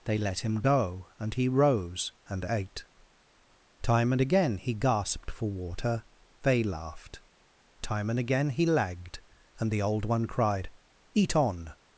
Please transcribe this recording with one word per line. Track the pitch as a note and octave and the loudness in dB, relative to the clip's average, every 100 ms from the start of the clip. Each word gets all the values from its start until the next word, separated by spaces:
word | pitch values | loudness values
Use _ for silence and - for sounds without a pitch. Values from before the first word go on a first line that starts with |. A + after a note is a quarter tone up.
They | - G#2+ | -2 0
let | G#2 F#2 | 0 -2
him | A2+ A2 | -2 0
go | C3 C#3 F#2+ F#2 F#2 _ | 2 2 0 -4 -14 _
and | A2 | -6
he | B2+ B2+ | -2 2
rose | B2+ C#3+ A#2 F2 F2+ - _ - | 4 4 4 -2 -8 -10 _ -8
and | G2 | -6
ate. | F2+ A2 F#2+ - - _ _ _ _ _ _ _ _ _ | -2 -4 -4 -10 -16 _ _ _ _ _ _ _ _ _
Time | - A#2 A#2+ | 2 4 4
and | C3 | 2
again | C3+ F#3 D#3 F#2+ | 4 4 2 0
he | - | -4
gasped | A2 C3+ A2 G2 - - | 0 2 2 -2 -6 -6
for | - A2 | -4 -4
water | F#2+ F2+ F2 A#2+ A2+ - _ _ _ | -4 -6 -4 -2 -2 -6 _ _ _
they | C#3 B2 | 2 2
laughed; | G#2+ D#2+ D#2+ - - - _ _ _ _ _ _ | 2 -4 -8 -12 -18 -20 _ _ _ _ _ _
time | - G#2 G#2 | -4 -2 0
and | A#2 | -2
again | A#2+ C3 D3 | 0 0 0
he | C3 | 0
lagged | E3 D#3 F#2+ F2+ F2 - - _ _ - | 2 2 0 -6 -12 -16 -18 _ _ -4
and | A2+ | -2
the | G#2+ | 0
Old | G2+ G#2+ | 0 0
One | G#2 A#2 A2+ | 0 0 0
cried, | - A2 G2 F#2 - _ _ _ | 0 0 0 -6 -12 _ _ _
"Eat | - F#3+ | 0 2
on!" | D#3+ B2+ F2 E2 - _ | 2 2 -2 -10 -16 _